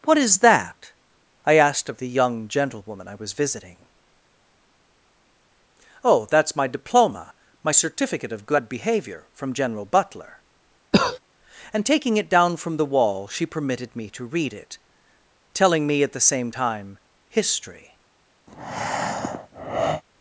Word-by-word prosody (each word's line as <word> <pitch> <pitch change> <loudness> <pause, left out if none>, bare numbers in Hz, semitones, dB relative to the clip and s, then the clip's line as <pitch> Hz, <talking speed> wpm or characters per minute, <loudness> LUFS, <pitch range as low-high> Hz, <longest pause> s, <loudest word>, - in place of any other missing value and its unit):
"What 315 0 +5
is 230 -10 +6
that?" 235 +1 +4 0.5
I 155 +1 +6
asked 145 -2 +4
of - - -9
the 130 - -8
young 125 -3 -1
gentlewoman 110 -6 -5
I 100 - -14
was 105 0 -9
visiting. 95 -10 -5 2.2
"Oh, - - +4
that's 155 +4 +2
my 140 - 0
diploma, 235 - 0 0.3
my - - -1
certificate 210 - +2
of 105 -2 -10
good 145 -6 -1
behavior, 210 - -4
from 135 -2 -8
General 120 -6 -4
Butler;" 190 - -2 1.3
and 215 -1 -2
taking 270 -5 +2
it 210 - -1
down 175 -1 +4
from 160 0 -7
the 155 -1 0
wall, 100 -8 0
she 165 - -4
permitted 125 -7 -7
me 110 -3 -10
to 125 - -12
read 135 -1 -4
it, - - -15 0.8
telling 165 -6 +3
me 145 -1 +2
at 140 - -3
the 135 - 0
same 125 -4 +4
time 110 -6 -5 0.3
history. - - -3
140 Hz, 130 wpm, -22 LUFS, 115-170 Hz, 2.2 s, is